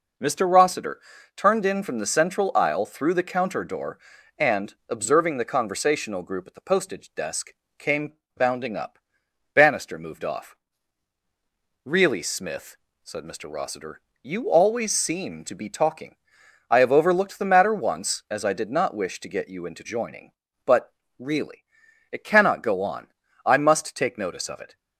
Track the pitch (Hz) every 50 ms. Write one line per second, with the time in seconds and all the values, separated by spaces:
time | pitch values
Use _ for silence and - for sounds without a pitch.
0 | _ _ _ _ 110 - - - 196 180 180 185 185 180 - 120 - 73 - _
1 | _ - - - - _ _ - - 196 220 226 190 196 196 196 202 - 131 113
2 | 104 - - 156 160 185 180 - 196 190 - 107 92 78 76 90 107 - - -
3 | 135 160 185 175 175 - - 180 185 190 - 120 92 - 95 76 69 - - _
4 | _ - - - _ _ _ - 151 127 107 98 98 110 - _ _ - 123 113
5 | 110 107 143 165 165 175 147 123 113 - - 135 117 98 95 - - 147 151 143
6 | - 113 104 90 87 - 95 92 90 - _ - _ - 190 190 - - 98 -
7 | - _ _ - 76 78 - - - - _ _ _ _ _ _ - 151 147 147
8 | 151 147 _ _ _ _ _ _ 127 123 127 123 123 120 104 85 67 - _ _
9 | _ _ _ _ _ _ _ _ _ _ _ 143 147 151 123 90 - - - 80
10 | 82 80 78 - - 80 67 - - - - _ _ _ _ _ _ _ _ _
11 | _ _ _ _ _ _ _ _ _ _ _ _ _ _ _ _ _ 123 156 190
12 | 185 156 117 85 - - - - 95 85 71 - - - - _ _ _ _ _
13 | _ - - 80 71 65 - - - 76 76 73 69 - - 73 78 78 76 -
14 | _ _ _ _ _ 120 165 226 285 415 - 165 185 214 226 240 226 202 - -
15 | - - 160 185 185 117 82 78 - - 104 90 107 101 - - 156 156 - -
16 | - - _ _ _ _ _ _ _ - _ _ _ _ 117 127 131 117 135 151
17 | 156 180 180 180 196 196 - - 202 196 185 185 190 214 220 190 120 101 80 80
18 | 98 - - - _ _ 104 107 101 101 98 90 110 98 131 165 190 - - 107
19 | 95 87 - - - 87 92 95 - - 95 90 85 85 80 - - - 107 117
20 | 104 - 65 - - _ _ _ _ _ _ _ _ - 123 117 - _ _ _
21 | _ _ _ _ 123 139 156 143 101 - - _ _ _ _ _ _ _ _ _
22 | _ _ - 127 _ - - 214 202 160 104 80 - 117 98 92 98 95 71 58
23 | - _ _ _ _ _ _ _ _ 110 127 139 147 151 156 156 - - _ -
24 | 139 120 - 107 101 87 - - - - 71 - - _ _ _ _ _ _